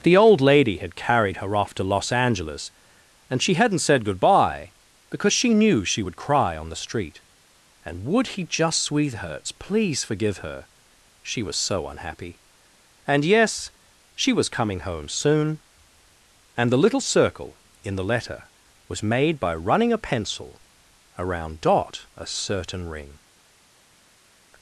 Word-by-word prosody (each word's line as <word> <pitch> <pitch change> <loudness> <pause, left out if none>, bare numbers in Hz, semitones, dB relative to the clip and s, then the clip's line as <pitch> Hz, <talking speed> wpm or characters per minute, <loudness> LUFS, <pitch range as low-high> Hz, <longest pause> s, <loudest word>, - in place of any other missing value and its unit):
The 175 +2 +7
old 210 -3 +8
lady 140 -8 +5
had 95 -3 -11
carried 115 -5 +1
her 100 +1 -6
off 100 -1 -1
to - - -4
Los 100 +3 -1
Angeles 120 -10 -1 0.6
and 130 0 -3
she 190 - +3
hadn't 200 -4 +3
said 140 -9 +3
goodbye 100 -4 +2 0.4
because 205 0 0
she 245 -4 +4
knew 210 - +4
she - - 0
would - - -8
cry 85 - 0
on 80 +1 -12
the 80 - -12
street, 85 0 -7 0.6
and 85 +6 -12
would 235 - +1
he' 190 - -7 0.2
JUST 165 0 +2
SWEETHEARTS 115 - -3
please 195 - -2
forgive 105 -4 -4
her, 65 -1 -12 0.6
she - - -5
was - - -7
so - - -1
unhappy. 85 -1 -13 0.7
And, 145 +1 +2
yes, 220 +4 +3 0.4
she 265 - +2
was - - +1
coming 105 -8 -4
home 80 -6 -9
soon; 150 +1 0 1.0
and 120 0 +1
the 125 - +3
little 270 +6 +4
circle - - 0 0.3
in 100 - -7
the 95 - -4
letter 95 - -4 0.4
was 90 +3 -8
made 135 +9 +1
by 85 - -2
running 225 - +1
a 225 - -1
pencil 110 - -6 0.6
around 85 -3 -7
dot - - 0
a - - -13
certain 90 -3 -5
ring. 75 -2 -14
120 Hz, 150 wpm, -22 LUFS, -, 1.0 s, old